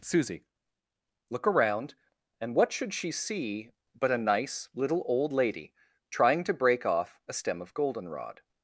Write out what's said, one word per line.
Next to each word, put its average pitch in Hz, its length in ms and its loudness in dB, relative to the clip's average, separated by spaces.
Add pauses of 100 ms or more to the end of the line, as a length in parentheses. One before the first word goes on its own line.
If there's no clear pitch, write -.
Susie 117 420 0 (840)
look 120 160 -6
around, 123 500 2 (460)
and 117 140 -6
what 214 180 4
should 226 200 -6
she - 180 -6
see 113 600 -6 (280)
but 131 120 2
a 123 60 2
nice, 110 560 0
little 139 340 -2
old 143 260 0
lady, 117 420 0 (380)
trying 147 340 4
to 202 80 -2
break 123 320 2
off 87 440 0
a - 40 -12
stem 87 280 -4
of 90 140 -14
goldenrod. 87 640 -6 (220)